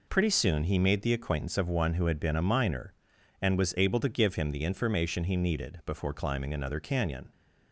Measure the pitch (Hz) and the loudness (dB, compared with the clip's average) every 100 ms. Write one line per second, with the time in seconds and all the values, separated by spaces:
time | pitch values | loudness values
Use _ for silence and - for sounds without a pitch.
0 | _ - 214 - 101 76 82 95 92 101 | _ 2 2 4 2 2 2 4 4 4
1 | 120 117 - 78 82 - 87 85 82 82 | 2 -2 0 -2 -2 -2 0 0 0 2
2 | 85 78 80 78 90 123 113 64 - _ | 0 0 0 0 2 2 0 -2 -8 _
3 | _ _ _ _ 95 92 92 - 95 117 | _ _ _ _ 0 2 0 2 2 2
4 | 123 - 104 - 76 73 78 95 117 95 | -2 2 2 2 -2 -2 -4 -2 -2 0
5 | 82 - 85 90 87 73 67 85 - 76 | 0 -2 -2 0 0 -2 -6 -10 -8 -6
6 | 76 73 78 69 69 73 67 78 - 135 | -6 -4 -4 -4 -4 -4 -4 -6 -4 -2
7 | 95 65 - _ _ _ _ | -2 -6 -12 _ _ _ _